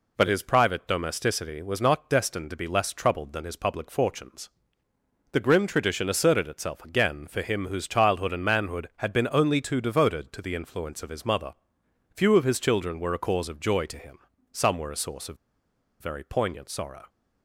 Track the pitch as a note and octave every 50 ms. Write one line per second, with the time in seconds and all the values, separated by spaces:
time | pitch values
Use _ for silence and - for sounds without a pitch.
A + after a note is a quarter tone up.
0 | _ _ _ - G2+ G#2 G2+ F#2 - - - B2+ A#2+ G#2 F#2 E2+ _ - F#2+ F2
1 | E2+ D#2+ - - - A#2+ - - E2+ D#2+ D2+ D2+ F2 G2 G2 F#2+ A2+ B2+ D3+ -
2 | _ _ C#3+ C3 - - - F#2 D#2+ D2+ - - F2+ E2 F2 G2 G2 - - -
3 | - B2 A2+ - D2+ C#2+ D2 D#2+ D#2 E2+ - _ - G2+ - E2 D#2 - - -
4 | C3 G2+ - - C2 B1+ _ - - - _ _ _ _ _ _ _ _ _ _
5 | _ _ _ _ _ _ - C3+ G2+ B2+ D3+ F#3+ G3+ F#3+ - D3+ - G2 - -
6 | G2 F#2+ G2 - - E3 D#3 A2 E2 D2+ D2 - - F2 D2+ - - D#2+ E2+ B2
7 | A#2 E2+ D2 D2 D2+ - - G2+ - - G#2+ G2+ F#2+ E2+ F#2+ F#2 E2+ - - A#2
8 | A2 G#2 G2 F2 F#2+ F#2 F2 F2 F2+ G#2 A2 A2 G#2 F2+ F2 F2 E2 - _ -
9 | - G#2+ - A#2+ A#2 - - C#3+ D3+ D3+ D3 C#3+ C3+ - C#3+ B2+ A2+ A#2+ A2 D#3
10 | D#3 A2+ - D#2 D2 _ - - F2+ F2+ F2 E2+ E2 - - F#2 D#2+ D2+ D2 -
11 | - D2 D#2+ D#2+ - A2+ G#2+ F#2 D#2+ C2+ - _ _ _ _ _ _ _ _ _
12 | _ _ _ - F#3 G#3+ G#3+ F#3 C3 C3 B2 - - C3+ A#2+ G2+ F2 F2 E2 E2
13 | E2+ F2 F2 E2+ - - F#2+ F2+ E2 E2 D#2+ D2+ - G#2+ G#2 F#2 D#2+ - - -
14 | - C#2+ C2 - _ _ _ _ _ _ _ - - A2 F#2 E2 D#2 D2 D2+ -
15 | - - C#2+ C2+ - - D#2+ - _ _ _ _ _ _ _ _ _ _ _ _
16 | - E2+ D2+ C#2+ C#2+ _ - B2+ A2+ F#2+ D#2 C#2+ C#2 - - - E2+ C#2 C2+ -
17 | - - _ _ _ _ _ _